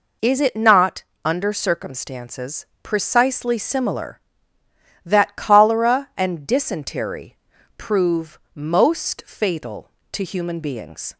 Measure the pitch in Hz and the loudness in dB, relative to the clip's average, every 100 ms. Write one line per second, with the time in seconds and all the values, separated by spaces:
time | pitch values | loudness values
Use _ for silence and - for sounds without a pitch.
0 | _ _ 233 262 285 220 220 196 185 - | _ _ 0 2 0 2 6 6 4 -2
1 | _ _ 160 175 202 202 196 170 - 131 | _ _ -2 -2 -2 -2 -2 -2 -4 -12
2 | - 127 120 - 127 - - _ - 208 | -10 -10 -10 -10 -8 -10 -16 _ -6 -4
3 | - 240 262 - 240 233 - 269 240 127 | 0 2 2 0 -2 -2 -2 -2 -2 -4
4 | 67 - _ _ _ _ _ _ _ _ | -8 -12 _ _ _ _ _ _ _ _
5 | 170 208 196 - - 208 214 226 233 262 | 0 2 2 -4 6 8 8 4 2 2
6 | 277 - 185 165 139 269 - 165 143 147 | -2 -4 -4 -4 0 -2 0 -8 -6 -6
7 | 107 82 85 _ _ _ _ - - 208 | -4 -6 -10 _ _ _ _ -20 -2 2
8 | 180 170 160 - _ 156 151 170 269 330 | 2 0 -4 -16 _ -10 0 4 4 2
9 | - - - - 202 165 117 101 - _ | -6 -10 -14 -4 -2 -2 -6 -10 -14 _
10 | _ - 190 180 175 170 147 120 78 80 | _ -8 -6 -4 -4 -4 -4 -6 -8 -12
11 | - | -14